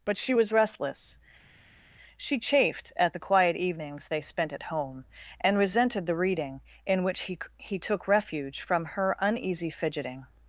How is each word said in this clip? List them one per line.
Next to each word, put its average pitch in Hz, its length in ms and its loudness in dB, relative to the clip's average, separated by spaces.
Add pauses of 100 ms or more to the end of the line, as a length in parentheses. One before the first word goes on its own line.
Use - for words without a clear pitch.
But 208 140 0
she - 160 0
was 226 220 4
restless. - 640 0 (1000)
She - 200 -4
chafed - 600 2
at 175 160 2
the 170 120 -8
quiet 180 300 4
evenings 160 540 -6
they 156 100 0
spent 151 320 -4
at - 160 -10
home, 135 380 -6 (340)
and 202 180 4
resented 202 480 2
the 165 140 0
reading 160 400 -2 (260)
in 190 160 2
which 180 200 -2
he 180 160 -8 (180)
he - 240 -6
took 202 300 -2
refuge 156 500 0
from 170 240 0
her 190 360 0
uneasy 190 500 -2
fidgeting. 135 560 -4 (220)